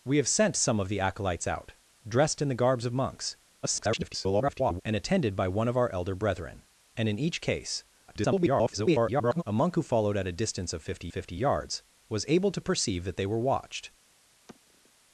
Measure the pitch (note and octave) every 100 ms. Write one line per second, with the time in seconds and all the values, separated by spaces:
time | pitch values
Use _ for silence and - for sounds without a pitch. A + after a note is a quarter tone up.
0 | B2+ D3 C3 - G#3+ - - G#2+ F#2+ G2+
1 | F#2+ - F#2+ E2+ - D#2+ - - _ _
2 | A2 A#2 D3+ - C#3+ A#2+ B2 B2+ A#2+ B2
3 | A#2 - - - _ _ - - G2+ A2+
4 | - - F#2+ G2+ C3+ - B2+ F2 - G#2+
5 | - F#3+ A#2+ G2 F#2+ G2 A#2 B2 B2 F#2
6 | F2+ F#2+ G#2 F#2+ D#2 - _ _ _ -
7 | A2 G#2 D#3+ - - E2 - - - _
8 | - - G#2 F#3+ E3+ C3 - G#2+ G#2+ C#3
9 | A2+ C3+ A#3+ E3+ G#2+ G#2 E3+ E3+ D#3+ A#2
10 | G#2 G#2 F#2 F2 A2 - F2+ E2+ - F2
11 | E2+ F#2 - F2 C3+ F2 - - _ _
12 | _ G#2+ - E3+ G3+ F3+ - F3+ - F2+
13 | F#2 F2 G2 A2+ B2+ B2 - - - _
14 | _ _ _ _ - - _ _ _ _
15 | _